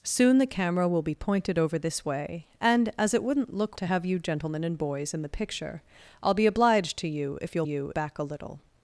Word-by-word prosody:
Soon 255 +1 +6
the 265 - +4
camera 180 -4 0
will 170 -2 +1
be 155 0 -2
pointed 195 +1 -1
over 160 0 +1
this 165 0 -3
way, 150 +3 -5
and 235 -1 +4
as 215 +1 +2
it 235 - +3
wouldn't 275 -1 -1
look 210 +1 -3
to 185 - -6
have 180 0 0
you 185 0 0
gentlemen 160 -2 -4
and 165 0 -2
boys 145 0 -4
in 155 - -4
the 145 - -7
picture, 215 +8 -7 0.4
I'll 195 - +3
be 215 +2 +4
obliged 215 -6 +4
to 170 - -3
you 145 -2 -5
if 165 +2 -8
you'll 165 -2 0
you 145 -2 -4
back 150 -2 -4
a 150 - -2
little." 145 0 -11
170 Hz, 230 wpm, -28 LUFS, 155-210 Hz, 0.4 s, Soon